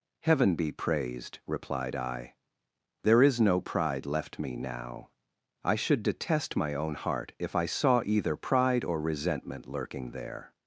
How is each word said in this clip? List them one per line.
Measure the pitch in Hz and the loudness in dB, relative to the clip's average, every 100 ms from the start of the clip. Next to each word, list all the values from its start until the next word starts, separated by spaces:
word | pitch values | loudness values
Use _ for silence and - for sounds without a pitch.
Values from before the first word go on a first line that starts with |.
| _ _ | _ _
'Heaven | 160 147 113 | 2 4 4
be | 85 78 | 4 0
praised,' | 69 - 78 64 62 - - | -2 0 0 -2 -6 -10 -14
replied | - 76 - 67 64 | -6 -6 -4 -4 -2
I, | 65 62 62 58 _ _ _ _ _ _ _ | -4 -4 -6 -10 _ _ _ _ _ _ _
'there | 107 117 | 4 6
is | 139 120 | 6 6
no | 107 92 | 4 4
pride | - 98 80 69 - | 0 -2 0 -2 -2
left | 78 - - | -2 -4 -6
me | 71 | -6
now, | 60 64 60 60 58 - _ _ _ _ _ | -4 -6 -6 -8 -10 -14 _ _ _ _ _
I | - | -2
should | 107 - 135 | -2 2 2
detest | 107 - - 151 - | 2 -2 -2 -2 0
my | - 76 | -2 -2
own | 71 78 | -2 -4
heart | 73 - 65 57 _ | -4 -2 -4 -4 _
if | 85 90 | -2 -2
I | 85 | -2
saw | - 139 123 - | 2 4 4 2
either | 107 90 - | 0 0 -4
pride | - 131 127 127 | 0 2 2 0
or | - 82 | 0 -2
resentment | 78 76 82 76 - 69 64 | 0 0 -2 -2 -6 -10 -6
lurking | 69 64 69 64 | -6 -6 -8 -8
there. | 62 58 55 - _ | -8 -10 -12 -14 _